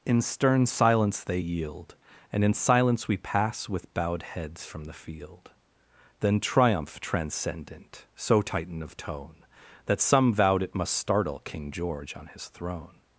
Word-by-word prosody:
In 120 -2 +3
stern 130 +1 +3
silence 115 -3 +3
they 90 - -3
yield, 85 -3 -6 0.4
And 105 0 +1
in 105 0 +4
silence 125 -1 +3
we 105 -3 +1
pass 105 +4 -2
with 95 -4 -6
bowed 85 0 -3
heads 80 -1 -10
from 75 0 -12
the 80 - -13
field. 80 -2 -15 0.7
Then 105 0 +2
triumph 110 - +2
transcendent! 75 -2 -6
so 110 -2 +3
Titan 85 -3 -5
of 75 - -13
tone 70 -2 -11 0.4
That - - +1
some 130 -4 +5
vowed 95 -2 +4
it 95 - -6
must - - -1
startle - - 0
King 75 -2 -10
George 80 -4 -6
on - - -15
his - - -12
throne. 85 0 -10
95 Hz, 155 wpm, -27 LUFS, 80-110 Hz, 0.7 s, some